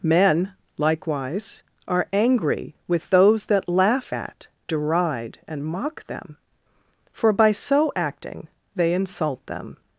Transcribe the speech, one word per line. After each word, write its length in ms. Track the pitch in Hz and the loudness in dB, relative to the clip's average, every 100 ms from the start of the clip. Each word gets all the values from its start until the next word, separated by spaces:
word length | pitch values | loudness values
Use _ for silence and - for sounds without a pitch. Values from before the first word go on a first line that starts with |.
Men, 500 | 160 165 196 160 190 _ _ - | 2 4 4 2 -2 _ _ -2
likewise, 840 | 151 160 - 143 131 175 - - _ _ - | -2 0 -2 -4 -4 -6 -8 -14 _ _ -4
are 200 | 180 - | -2 0
angry 640 | 196 240 254 156 110 95 _ - | 0 2 2 0 -2 -4 _ -4
with 220 | 170 - | -4 2
those 360 | 185 196 220 | 6 6 4
that 240 | - 202 - | 0 0 2
laugh 420 | 180 190 254 - | 2 2 0 -4
at, 340 | 123 87 _ - _ - | -8 -8 _ -20 _ -6
deride 720 | 156 151 165 175 127 117 - - | -4 0 0 0 -2 -6 -12 -10
and 180 | 151 | -6
mock 420 | 151 175 277 - - | -6 -4 -6 -10 -12
them; 300 | - - 147 _ _ _ _ _ _ _ | -12 -12 -20 _ _ _ _ _ _ _
for 220 | - 226 | 0 0
by 180 | 202 214 | 4 2
so 400 | 208 - 277 311 | 2 0 2 2
acting 520 | - 156 - - 160 - _ _ 190 | -2 -6 -6 -12 -12 -14 _ _ -2
they 180 | 170 | 0
insult 520 | 180 185 - 156 131 - | 0 -2 -2 -2 -2 -8
them. 320 | 82 - - _ | -8 -8 -16 _